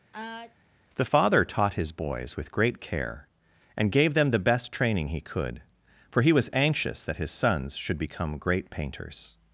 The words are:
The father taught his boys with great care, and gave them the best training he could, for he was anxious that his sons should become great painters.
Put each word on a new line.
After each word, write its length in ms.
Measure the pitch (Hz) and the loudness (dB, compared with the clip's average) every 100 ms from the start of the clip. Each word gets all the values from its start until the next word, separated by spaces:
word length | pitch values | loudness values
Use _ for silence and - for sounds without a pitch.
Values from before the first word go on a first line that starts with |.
| _ 214 226 226 233 _ _ _ _ - | _ -12 -10 -12 -16 _ _ _ _ -4
The 80 | |
father 400 | 127 143 196 165 | 2 4 6 4
taught 300 | 90 - 101 | 2 2 0
his 180 | - 80 | 0 -4
boys 420 | 80 76 62 62 | -4 -4 -4 -6
with 160 | - 73 | -8 -6
great 300 | - 117 110 | 0 0 0
care, 480 | - 82 58 65 - _ _ _ _ - | -6 -4 -4 -8 -16 _ _ _ _ -2
and 160 | 107 | 2
gave 200 | 123 160 | 4 4
them 180 | 147 147 | 4 2
the 100 | 117 | 4
best 320 | 92 120 - | 2 2 -2
training 360 | - 120 101 76 | -2 0 2 0
he 120 | 80 | -4
could, 400 | - 92 64 60 - _ _ _ _ | -4 -4 -4 -6 -16 _ _ _ _
for 120 | 127 | 4
he 120 | 135 | 6
was 160 | 151 - | 4 2
anxious 520 | 127 147 147 - - | 2 2 2 -4 -6
that 100 | - | -6
his 160 | 78 78 | -4 -2
sons 460 | - 120 80 67 - | 0 2 2 -2 -6
should 220 | - 80 | -4 -2
become 380 | 78 - 82 73 | -4 -4 -4 -2
great 360 | 90 90 - | 0 -2 -2
painters. 680 | - 73 - 82 - - - _ | -6 -6 -8 -12 -12 -14 -18 _